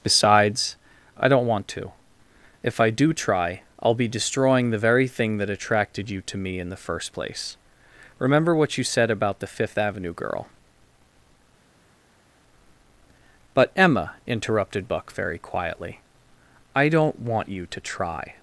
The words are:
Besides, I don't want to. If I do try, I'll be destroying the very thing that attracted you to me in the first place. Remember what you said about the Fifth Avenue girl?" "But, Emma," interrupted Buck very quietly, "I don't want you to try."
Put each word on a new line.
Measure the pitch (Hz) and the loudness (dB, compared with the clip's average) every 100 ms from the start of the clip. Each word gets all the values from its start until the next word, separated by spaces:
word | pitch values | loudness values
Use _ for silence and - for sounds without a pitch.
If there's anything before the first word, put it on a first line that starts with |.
Besides, | 107 - 107 104 104 104 - - _ - _ - | 2 4 8 6 6 0 -6 -8 _ -20 _ -2
I | 131 | 4
don't | 135 | 4
want | 120 104 - | 2 -2 -4
to. | - - - _ _ _ _ - _ | -12 -12 -16 _ _ _ _ -20 _
If | 120 - | -6 2
I | 113 | 2
do | 110 151 | 4 0
try, | 160 - 95 87 90 _ - | 2 0 0 0 -6 _ -2
I'll | - | 0
be | 117 120 | 2 0
destroying | 107 - 135 131 131 120 | -2 -4 2 4 4 2
the | 107 | 2
very | 113 123 131 | 4 4 2
thing | - 113 107 | 0 -2 0
that | 101 | -4
attracted | 98 - 110 101 - 104 | -6 -2 0 0 -4 -8
you | 95 | -8
to | - 101 | -8 -8
me | 95 92 | -6 -6
in | 87 | -8
the | 95 | -10
first | - 85 - | -8 -8 -8
place. | - 64 - - - _ _ _ - - _ | -8 -8 -8 -12 -16 _ _ _ -20 -20 _
Remember | 127 147 165 160 | 2 2 2 2
what | 147 - | 2 0
you | |
said | 123 - 117 | -2 0 0
about | 107 104 98 | 0 -2 -4
the | 98 | -10
Fifth | - 110 - | -6 -4 -2
Avenue | 104 98 87 | -4 -4 -10
girl?" | 87 - - - _ _ _ _ _ _ _ _ _ _ _ _ _ _ _ _ _ _ _ _ _ _ _ _ _ _ _ _ _ _ | -8 -8 -8 -10 _ _ _ _ _ _ _ _ _ _ _ _ _ _ _ _ _ _ _ _ _ _ _ _ _ _ _ _ _ _
"But, | - 127 | 2 2
Emma," | - 185 117 82 - | 4 4 4 -2 -12
interrupted | - 117 - 110 95 101 95 | -6 -6 0 -2 0 -6 -4
Buck | 85 - | -6 -6
very | - 95 85 | -6 -6 -8
quietly, | - 92 85 82 90 - _ _ _ _ _ _ _ | -8 -6 -6 -6 -12 -14 _ _ _ _ _ _ _
"I | 135 151 | 0 2
don't | 160 156 - | 4 2 -2
want | 120 110 - | -4 -2 -2
you | 98 87 | -8 -10
to | - | -12
try." | - - 90 76 - - | -12 -6 -6 -6 -12 -16